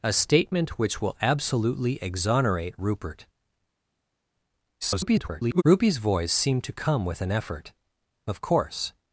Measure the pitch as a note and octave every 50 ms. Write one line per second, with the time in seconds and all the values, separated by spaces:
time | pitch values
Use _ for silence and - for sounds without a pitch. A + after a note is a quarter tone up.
0 | - A2+ G2+ - - - D3 D#3+ - - F#3 F3 E3 - - - A2+ G2+ - -
1 | G#2+ G2 - _ G#2+ A#2+ D3 C#3+ - - C3+ A#2+ G#2+ A#2 - - B2 A#2+ C3+ -
2 | F#2+ F#2+ F#2 F2+ E2+ G#2+ A#2 C3+ C3+ A2 F#2 E2+ E2+ F2+ - - F#2+ G#2 G#2 -
3 | - E2 D#2 - - _ _ _ _ _ _ _ _ _ _ _ _ _ _ _
4 | _ _ _ _ _ _ _ _ _ _ _ _ _ _ _ _ - - - F#2
5 | G3 - A3+ G3 - - D#2+ - A#2+ A#2 - F#3 E3+ D3+ F#3 F#3+ A#3+ A3 E3 A#2+
6 | G#2+ G#2+ G2 F2 E2+ E2 - - - C#3 C3 B2+ - - - - - D#3 D3+ B2
7 | F#2 F2+ E2+ - F#2+ F2+ G2+ A2 - - E2+ - - - _ _ _ _ _ _
8 | _ _ _ _ _ - G2+ - - - A#2+ A2+ - - - - - - _ _
9 | _ _